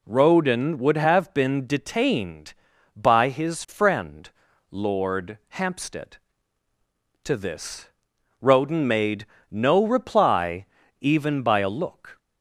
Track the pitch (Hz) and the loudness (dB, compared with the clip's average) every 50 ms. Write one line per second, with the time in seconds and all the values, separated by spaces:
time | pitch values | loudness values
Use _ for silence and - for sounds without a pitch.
0 | _ - 104 131 143 160 170 170 156 135 120 117 131 156 170 120 123 147 151 156 | _ -4 2 4 6 6 6 4 4 2 0 0 -2 -4 -4 0 0 0 0 2
1 | 151 156 170 196 175 - _ 143 131 131 139 139 131 120 143 135 _ - - 226 | 2 2 2 2 0 -2 _ -2 0 0 0 -4 -2 -4 -4 -4 _ -6 -4 -2
2 | 254 285 220 127 98 87 80 78 76 - - _ _ _ _ _ _ _ _ 107 | 0 0 0 -2 -4 -8 -12 -16 -20 -20 -20 _ _ _ _ _ _ _ _ 0
3 | 107 120 113 113 120 139 127 143 160 165 165 - - - - - 208 202 170 123 | 2 4 6 6 4 2 -2 -4 -6 -6 -6 -8 -12 -16 -4 0 0 2 2 0
4 | 90 76 73 76 82 - _ _ _ _ _ _ _ _ - 95 104 104 101 95 | -6 -10 -14 -18 -20 -20 _ _ _ _ _ _ _ _ -8 -4 -4 -2 -2 -2
5 | 95 95 95 95 90 85 107 _ _ _ - - 190 185 180 - - - - 78 | -2 -2 -4 -4 -6 -10 -16 _ _ _ -8 -6 -6 -6 -6 -8 -14 -12 -12 -14
6 | - _ - _ _ _ _ _ _ _ _ _ _ _ _ _ _ _ _ _ | -14 _ -20 _ _ _ _ _ _ _ _ _ _ _ _ _ _ _ _ _
7 | _ _ _ _ _ - 147 107 95 92 78 - - - - - - _ _ _ | _ _ _ _ _ -6 -6 -4 -4 -8 -8 -8 -12 -14 -14 -16 -18 _ _ _
8 | _ _ _ _ _ _ _ _ - 131 135 131 143 143 165 165 147 123 113 107 | _ _ _ _ _ _ _ _ 4 4 4 4 4 0 -2 -2 0 0 0 0
9 | 107 107 107 101 107 _ _ _ _ _ 98 104 117 135 160 190 220 214 247 247 | 0 -2 -4 -6 -10 _ _ _ _ _ -6 -2 2 2 4 4 2 2 -2 -4
10 | - - - 220 185 139 107 90 87 87 85 92 98 _ _ _ _ _ _ _ | -4 0 2 2 4 4 2 2 0 -2 -6 -8 -12 _ _ _ _ _ _ _
11 | 120 139 156 156 139 151 147 139 120 117 107 101 98 95 104 123 - - _ _ | -2 0 0 0 0 -2 -4 -2 0 2 2 2 2 -2 -4 -6 -8 -8 _ _
12 | - - - _ _ _ _ _ | -20 -20 -20 _ _ _ _ _